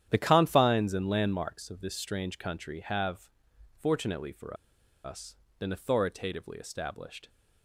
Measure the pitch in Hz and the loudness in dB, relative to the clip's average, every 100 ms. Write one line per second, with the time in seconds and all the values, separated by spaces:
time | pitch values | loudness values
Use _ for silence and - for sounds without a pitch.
0 | _ 110 - 160 165 143 123 113 104 95 | _ 0 8 8 8 6 6 4 2 0
1 | 95 104 104 95 80 - - 95 95 - | 0 2 2 0 -4 -8 -14 -8 -8 -8
2 | - 98 92 - 95 82 - 78 - 101 | -6 -4 -4 -6 -8 -8 -8 -10 -4 -2
3 | 98 92 - _ _ - - - 151 156 | -2 -4 -16 _ _ -20 -20 -6 -2 0
4 | 110 80 71 - - - _ _ _ _ | -2 -4 -6 -10 -14 -14 _ _ _ _
5 | 67 - - - _ _ 98 92 - 123 | -14 -14 -16 -20 _ _ -8 -6 0 2
6 | 98 - 95 85 - 50 - - 76 - | 2 -2 -8 -8 -10 -14 -12 -8 -8 -10
7 | 50 - - _ _ _ | -14 -16 -20 _ _ _